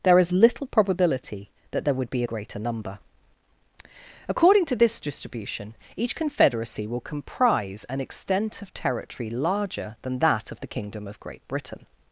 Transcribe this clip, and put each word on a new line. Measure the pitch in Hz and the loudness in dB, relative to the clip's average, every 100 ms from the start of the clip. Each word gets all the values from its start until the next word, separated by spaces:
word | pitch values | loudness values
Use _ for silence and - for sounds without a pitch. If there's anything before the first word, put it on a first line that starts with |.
There | 185 180 | 8 6
is | 175 | 6
little | 180 226 - 269 | 6 4 4 0
probability | - 196 180 175 131 - 98 101 _ _ | 2 2 2 2 0 -4 -10 -12 _ _
that | 143 | -2
there | 151 | 0
would | 131 123 | 0 -2
be | 127 | -2
a | |
greater | 120 113 104 - | -2 -4 -6 -6
number. | 113 113 98 101 _ _ _ _ _ _ _ - - - - - - | -4 -4 -8 -12 _ _ _ _ _ _ _ -20 -20 -20 -20 -14 -6
According | - 339 415 330 | 4 6 6 4
to | 226 | 4
this | 233 - | 4 4
distribution, | 147 - - 117 101 - 107 - - - | -4 -6 -8 -8 -6 -8 -10 -12 -16 -4
each | 240 | -4
confederacy | - 311 - 151 120 113 - 107 | -2 -4 4 4 4 -2 -4 -4
will | 120 | -6
comprise | - 147 - - 247 139 98 101 - | -6 -8 -8 0 2 2 0 -6 -4
an | 135 | -6
extent | 135 - - 190 214 - | -4 -6 -2 -2 -2 -6
of | 196 | -10
territory | - 147 120 - - 113 | -4 -2 -2 -6 -8 -4
larger | 117 156 202 202 - 95 113 | -2 0 -2 -2 -6 -8 -8
than | 127 127 | -6 0
that | 160 110 - | 2 2 -4
of | 110 | -10
the | - | -8
kingdom | - 104 104 101 | -6 -6 -8 -10
of | - | -10
Great | - - - | -14 -14 -8
Britain. | 143 - - - _ _ | -6 -6 -12 -16 _ _